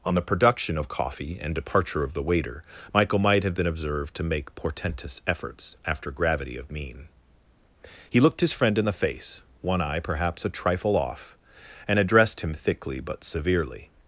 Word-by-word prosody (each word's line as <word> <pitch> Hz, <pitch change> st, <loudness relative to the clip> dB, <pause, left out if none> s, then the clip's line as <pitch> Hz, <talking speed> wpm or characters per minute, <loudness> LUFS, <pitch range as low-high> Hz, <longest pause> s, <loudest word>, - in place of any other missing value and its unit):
On 90 Hz, -, 0 dB
the 90 Hz, -, +3 dB
production 100 Hz, -2 st, +3 dB
of 75 Hz, -, -4 dB
coffee 80 Hz, +6 st, -5 dB
and 75 Hz, +2 st, -5 dB
departure 80 Hz, -, 0 dB
of -, -, -6 dB
the -, -, -3 dB
waiter, 80 Hz, -8 st, -1 dB, 0.3 s
Michael 105 Hz, 0 st, +4 dB
might 100 Hz, 0 st, +5 dB
have 100 Hz, -2 st, -1 dB
been 90 Hz, 0 st, 0 dB
observed 75 Hz, -1 st, -4 dB
to 90 Hz, -, -4 dB
make 80 Hz, -2 st, -4 dB
portentous -, -, -5 dB
efforts -, -, -4 dB
after -, -, -3 dB
gravity 70 Hz, -7 st, -1 dB
of -, -, -13 dB
mien. 75 Hz, -4 st, -11 dB, 1.0 s
He 120 Hz, -, +5 dB
looked 155 Hz, +5 st, +5 dB
his 170 Hz, -3 st, +5 dB
friend 110 Hz, -4 st, +3 dB
in 110 Hz, -, +1 dB
the 105 Hz, -4 st, -2 dB
face -, -, -2 dB, 0.2 s
(one 90 Hz, +1 st, 0 dB
eye 80 Hz, 0 st, -2 dB
perhaps 85 Hz, 0 st, -2 dB
a -, -, 0 dB
trifle 95 Hz, +3 st, +1 dB
off), 65 Hz, -, -3 dB, 0.5 s
and 105 Hz, 0 st, +3 dB
addressed 110 Hz, +3 st, +6 dB
him 80 Hz, -, -4 dB
thickly 70 Hz, -4 st, -4 dB
but -, -, -7 dB
severely. 85 Hz, 0 st, 0 dB
85 Hz, 180 wpm, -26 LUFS, 75-100 Hz, 1.0 s, addressed